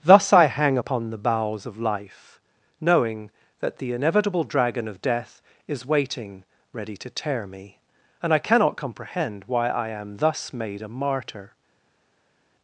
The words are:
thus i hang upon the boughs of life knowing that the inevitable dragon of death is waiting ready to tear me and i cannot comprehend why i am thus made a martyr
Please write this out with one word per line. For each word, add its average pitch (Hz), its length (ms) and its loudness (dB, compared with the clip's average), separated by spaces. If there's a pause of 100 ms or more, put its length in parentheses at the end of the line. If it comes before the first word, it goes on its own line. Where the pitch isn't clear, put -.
thus 190 300 8
i 175 120 10
hang 139 340 2
upon 117 340 -2
the 113 80 -8
boughs 110 480 -2
of 110 140 -10
life 104 580 -6 (420)
knowing 117 500 2 (300)
that - 180 -4
the 123 140 -6
inevitable 165 520 0
dragon 120 420 0
of 104 160 -10
death 120 380 -4 (260)
is 127 200 -6
waiting 123 580 -4 (280)
ready 107 240 -8
to 120 140 -12
tear 120 380 -4
me 95 300 -16 (440)
and 160 100 0
i 156 60 4
cannot 214 400 2
comprehend 113 680 -6
why 120 240 0
i 110 180 -2
am 104 300 -8
thus 156 340 -2
made 107 300 -6
a 107 80 -10
martyr 127 640 -6 (1080)